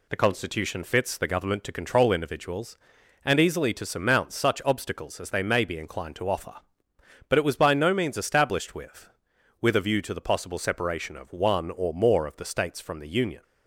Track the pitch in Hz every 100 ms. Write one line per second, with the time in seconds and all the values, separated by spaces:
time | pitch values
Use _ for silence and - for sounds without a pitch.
0 | _ - 110 92 95 - 95 95 87 123
1 | - - 90 90 95 104 - - 104 123
2 | 123 90 82 76 - 90 117 - _ _
3 | _ _ 143 143 175 165 131 - 101 -
4 | 104 131 - - 139 - 139 131 - -
5 | 76 - 90 101 98 120 104 82 78 -
6 | 82 - 92 92 - - _ _ _ _
7 | _ - - 139 147 127 147 143 160 196
8 | 165 110 - 151 143 90 - 80 71 -
9 | - _ _ _ _ _ 117 107 95 107
10 | 95 87 - 98 92 87 - - 87 82
11 | - 73 67 90 101 95 85 87 87 82
12 | 117 95 73 - - - 90 - - 82
13 | 73 101 117 73 _ _